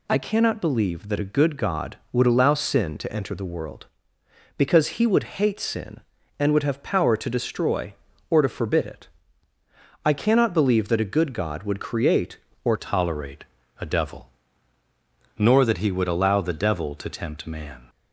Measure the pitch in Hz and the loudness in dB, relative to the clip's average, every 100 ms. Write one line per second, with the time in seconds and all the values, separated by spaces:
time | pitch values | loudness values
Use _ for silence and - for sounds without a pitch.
0 | - 214 - 214 226 214 165 120 101 85 | 0 -2 0 2 2 2 0 2 0 -2
1 | 101 104 101 135 160 139 101 78 71 - | -4 -4 -2 2 2 2 -2 -2 -6 -10
2 | _ 120 123 120 131 147 - 135 82 76 | _ 2 4 4 4 2 0 0 0 -4
3 | - 107 101 92 92 85 78 65 - _ | -6 -6 -6 -6 -6 -6 -8 -10 -20 _
4 | _ _ _ _ _ - 139 170 139 - | _ _ _ _ _ -4 4 4 4 0
5 | 233 175 113 - 208 202 - - - - | 2 2 0 -2 -2 -2 -8 -8 -10 -16
6 | _ _ _ - 147 151 143 131 - 196 | _ _ _ -2 2 2 0 -6 -2 0
7 | 147 110 131 123 - - 160 95 98 - | 2 2 -2 -4 -6 -4 -2 -2 -6 -14
8 | _ _ _ 160 135 - 110 156 - - | _ _ _ 2 2 0 0 0 -2 -12
9 | - _ _ _ _ _ _ _ - _ | -20 _ _ _ _ _ _ _ -20 _
10 | 151 147 - 226 233 170 135 117 104 113 | -2 0 2 2 2 2 4 2 2 -2
11 | 101 147 156 113 82 76 101 98 - 113 | 0 0 -2 -2 -6 -6 -4 -6 -4 0
12 | 135 170 90 - _ _ 123 110 - 98 | 2 2 -2 -10 _ _ -2 -2 0 0
13 | 87 76 69 69 - _ _ _ 78 87 | 0 -2 -8 -12 -20 _ _ _ -2 -2
14 | 78 - - _ _ _ _ _ _ _ | -2 -6 -18 _ _ _ _ _ _ _
15 | _ _ _ - 107 135 117 95 101 92 | _ _ _ 0 4 6 4 0 -2 0
16 | 87 87 95 101 90 78 107 92 76 73 | 0 2 2 2 0 -2 -2 0 -4 -6
17 | - - 80 78 - 78 71 64 62 _ | -10 -8 -10 -8 -10 -8 -10 -14 -20 _
18 | _ | _